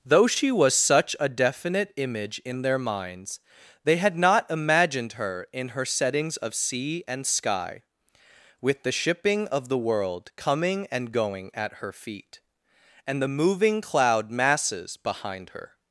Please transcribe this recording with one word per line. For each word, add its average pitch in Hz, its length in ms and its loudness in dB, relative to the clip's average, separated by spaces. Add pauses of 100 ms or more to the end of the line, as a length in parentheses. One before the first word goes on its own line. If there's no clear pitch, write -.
Though 156 220 8
she 269 260 2
was 156 240 6
such - 440 4
a 143 100 0
definite 143 640 0
image 110 480 -6
in 127 200 -8
their 131 160 2
minds, 95 600 -6 (440)
they 160 140 4
had 175 200 0
not 185 320 4
imagined 156 640 2
her 95 400 -6
in 127 160 -6
her 131 160 -6
settings 147 520 0
of 113 180 -6
sea 147 520 -4
and 131 180 -8
sky, 90 580 -4 (760)
with 135 220 0
the 127 80 0
shipping 202 580 0
of 131 200 -2
the 131 80 0
world 101 580 -2
coming 180 540 -2
and 123 240 -6
going 98 420 -2
at 107 200 -6
her 98 180 -12
feet, - 480 -14 (680)
and 139 140 -4
the 135 80 0
moving 196 540 2
cloud 117 480 2
masses 123 680 -2
behind 95 540 -8
her. - 260 -18 (140)